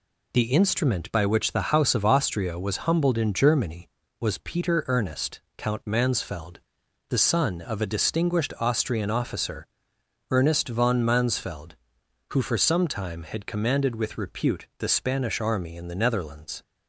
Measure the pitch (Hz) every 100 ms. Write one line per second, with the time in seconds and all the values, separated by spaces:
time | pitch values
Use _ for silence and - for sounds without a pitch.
0 | _ _ _ 123 113 143 196 - 143 92
1 | - 110 101 107 - 104 92 156 147 113
2 | 101 135 - 107 90 85 98 - - 170
3 | 139 117 110 98 143 156 90 82 - _
4 | _ _ 113 - - 175 170 170 - 123
5 | 95 76 - - _ - 110 107 - 110
6 | 131 123 - 90 85 - _ _ _ _
7 | _ 120 - 170 135 87 - 107 101 101
8 | - 165 175 170 - - 117 117 - 117
9 | 101 113 120 104 - 78 - _ _ _
10 | _ _ _ 127 139 156 - 117 120 123
11 | 117 123 123 - 92 76 73 - _ _
12 | _ _ _ 139 120 117 - 170 175 -
13 | 92 85 82 117 - 107 113 139 139 110
14 | 110 - 98 - 143 92 - _ 107 -
15 | 127 135 123 - 113 107 82 82 87 90
16 | 117 110 76 73 76 - _ _